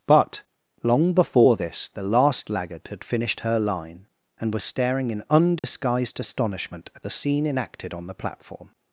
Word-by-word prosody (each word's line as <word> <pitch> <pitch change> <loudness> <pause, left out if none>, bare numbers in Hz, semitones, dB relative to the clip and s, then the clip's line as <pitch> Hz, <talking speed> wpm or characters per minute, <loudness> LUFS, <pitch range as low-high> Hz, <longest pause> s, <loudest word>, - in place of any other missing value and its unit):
But, - - +4 0.4
long 140 +10 +3
before 130 -9 +6
this, 85 -5 -4
the 100 - -10
last 125 +7 +3
laggard 90 -6 -6
had - - -11
finished 120 -1 -2
her 115 0 0
line, 90 -3 -4 0.3
and 110 -1 -3
was 110 - 0
staring 130 -1 0
in 105 -1 -6
undisguised 150 -7 +2
astonishment 110 -8 -3
at - - -21
the - - -8
scene 145 +1 +1
enacted 130 -10 -4
on 85 0 -9
the 95 - -9
platform. - - -11
120 Hz, 160 wpm, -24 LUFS, 100-135 Hz, 0.4 s, before